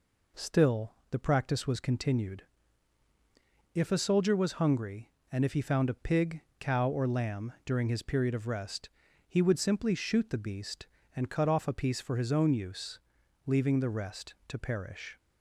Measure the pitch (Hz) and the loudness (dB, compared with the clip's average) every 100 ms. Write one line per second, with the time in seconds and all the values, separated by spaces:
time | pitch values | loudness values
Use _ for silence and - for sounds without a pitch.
0 | _ _ _ - - 175 147 113 110 _ | _ _ _ -14 0 4 4 4 -6 _
1 | _ 127 - 139 - 147 - 120 - 120 | _ -4 2 2 2 -4 -2 -2 0 0
2 | 143 127 98 95 - _ _ _ _ _ | 2 0 0 -8 -16 _ _ _ _ _
3 | _ _ _ _ _ _ _ 170 160 190 | _ _ _ _ _ _ _ -2 0 0
4 | - 202 196 202 185 - 160 131 107 101 | 4 4 4 2 2 2 2 2 0 -8
5 | - _ _ 131 135 151 - 135 131 117 | -14 _ _ 0 0 0 0 2 2 -2
6 | - 165 165 160 _ _ - 127 127 147 | 0 2 2 -4 _ _ -2 0 0 0
7 | 131 123 117 101 113 - - 127 117 117 | 0 0 -2 -4 -8 -10 -2 0 0 -2
8 | - 139 123 120 113 110 98 - - _ | -2 0 0 -2 -4 -6 -6 -10 -12 _
9 | _ _ _ 175 180 175 - 202 226 180 | _ _ _ 2 4 4 2 0 0 -2
10 | - 220 220 117 104 98 104 - - _ | 2 0 2 -4 -4 -8 -10 -14 -18 _
11 | _ - 127 - 151 160 - 135 131 120 | _ -6 -4 0 2 2 -2 -2 -2 -2
12 | - 120 117 151 156 123 92 95 - - | -4 -2 0 2 4 2 -2 -10 -14 -14
13 | _ _ _ _ - 135 135 135 131 110 | _ _ _ _ 0 2 4 2 0 -2
14 | 95 - - - - - - 110 92 - | -6 -10 -18 -20 -12 -8 -4 -6 -6 -12
15 | - - _ _ | -14 -18 _ _